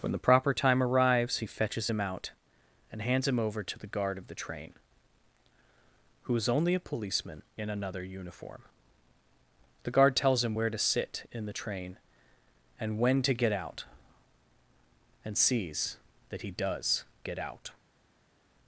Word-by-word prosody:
When - - -2
the - - -1
proper 130 +2 +6
time 130 -1 +4
arrives, 125 -1 +4
he 110 - -4
fetches 110 +1 -2
him 115 -2 -1
out 95 -3 -4 0.6
and 110 - -9
hands 130 +4 +1
him 125 -3 +2
over 110 -1 -2
to - - -7
the 105 - -11
guard 100 -2 -2
of 95 - -13
the - - -11
train, - - -8 1.5
who 120 - -1
is 115 +1 0
only 155 +9 +3
a 185 - +2
policeman 105 - -4
in 105 -1 -5
another 95 -3 -5
uniform. 95 -2 -12 1.2
The - - -4
guard 135 -1 +7
tells 130 -3 +4
him 115 -2 -1
where 115 +1 0
to 110 - -6
sit - - 0
in 110 -3 -7
the 105 - -7
train, 95 -4 -7 0.8
and 110 0 -3
when 130 +2 +4
to 135 0 +4
get 115 -2 +1
out, 90 -8 -5 1.4
and 105 -1 -7
sees 100 - +3 0.3
that - - -8
he - - -7
does - - 0 0.2
get - - -6
out. - - -8
110 Hz, 155 wpm, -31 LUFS, 100-125 Hz, 1.5 s, guard